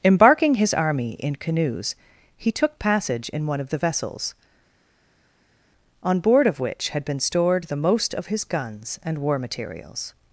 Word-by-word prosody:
Embarking 250 - +8
his 215 -3 +3
army 145 -7 0
in 145 +2 -3
canoes, 160 -3 -2 0.4
he 225 - -1
took 305 +5 -1
passage 185 - 0
in 150 0 -4
one 145 -2 -2
of 135 - -9
the 155 - -2
vessels, 165 -1 -2 1.7
on 185 0 +2
board 245 - +6
of 140 - +1
which 125 - -3
had 150 -1 -4
been 145 -1 -4
stored 175 +5 +2
the 165 -3 -6
most 185 +10 +2
of 180 - -6
his 215 +2 -1
guns 115 -9 -6
and 160 -1 -5
war 145 -1 -1
materials. 125 -2 -8
160 Hz, 165 wpm, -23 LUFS, 140-205 Hz, 1.7 s, Embarking